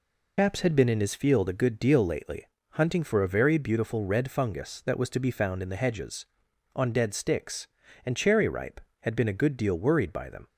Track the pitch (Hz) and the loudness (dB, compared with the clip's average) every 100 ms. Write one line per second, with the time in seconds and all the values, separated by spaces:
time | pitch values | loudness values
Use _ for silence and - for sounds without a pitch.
0 | _ _ _ - 202 - 180 143 123 110 | _ _ _ 0 0 2 2 4 4 4
1 | 101 - 139 127 92 92 127 110 120 147 | 0 0 2 4 2 0 -2 2 4 4
2 | 90 76 - - - _ _ - 160 175 | 4 -2 -6 -10 -12 _ _ -2 0 0
3 | 151 110 95 101 139 160 123 110 110 113 | 0 0 2 2 4 2 0 -2 0 -2
4 | 98 107 131 - 123 78 - - - - | 0 -2 0 -2 -2 -4 -10 -8 -4 -2
5 | 123 123 127 - 98 92 92 95 127 107 | -2 -2 -2 0 -2 -2 -6 -2 -2 -4
6 | 60 - - _ _ _ _ - 127 120 | -10 -12 -16 _ _ _ _ -4 0 0
7 | 113 - - 143 - - - _ - - | -2 -2 -2 -2 -4 -12 -12 _ -20 -12
8 | - 120 196 220 127 64 65 - - _ | -6 0 2 2 2 -2 -8 -12 -20 _
9 | 123 113 113 95 151 131 104 85 110 160 | -4 0 0 2 0 2 0 2 2 2
10 | 87 - 65 50 - | 0 -6 -10 -14 -16